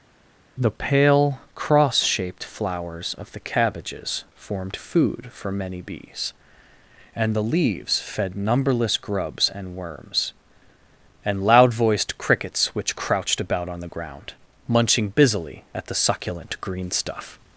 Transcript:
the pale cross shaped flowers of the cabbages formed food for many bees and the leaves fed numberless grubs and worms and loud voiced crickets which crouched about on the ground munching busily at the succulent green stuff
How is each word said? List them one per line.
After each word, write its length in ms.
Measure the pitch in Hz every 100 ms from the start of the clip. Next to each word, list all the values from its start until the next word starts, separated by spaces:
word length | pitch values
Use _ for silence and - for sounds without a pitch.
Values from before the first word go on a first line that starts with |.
| _ _ _ _ _ -
the 120 | 117
pale 680 | - - 139 143 143 143 135 -
cross 480 | - - 151 143 -
shaped 400 | - - 92 -
flowers 720 | - - 98 90 87 82 87 -
of 140 | 107
the 80 | 104
cabbages 880 | - 120 113 90 - 69 - - - _
formed 400 | - 101 92 -
food 520 | - 175 123 - 123
for 220 | - 101
many 300 | 98 92 90
bees 520 | 90 87 - - - - - - - - _ - - -
and 200 | 110 107
the 80 |
leaves 580 | 107 165 139 82 55 -
fed 320 | - - 104 101
numberless 600 | 101 127 135 123 113 -
grubs 560 | - 98 82 - -
and 220 | 101 92 90
worms 560 | 87 76 - - - - _ - - _ _ _ - _
and 220 | 107 101 101
loud 260 | 120 127
voiced 460 | 113 113 104 - -
crickets 540 | - 131 95 - -
which 220 | 107 - -
crouched 440 | - 101 90 -
about 280 | 98 92 87
on 140 | 87
the 120 | 87
ground 380 | 85 80 71 - - - _ -
munching 420 | 117 113 - 107
busily 520 | 120 135 101 78 - - 101
at 100 | -
the 80 |
succulent 600 | 92 - 101 - 87 - -
green 300 | - 92 90
stuff 480 | - 80 - - - -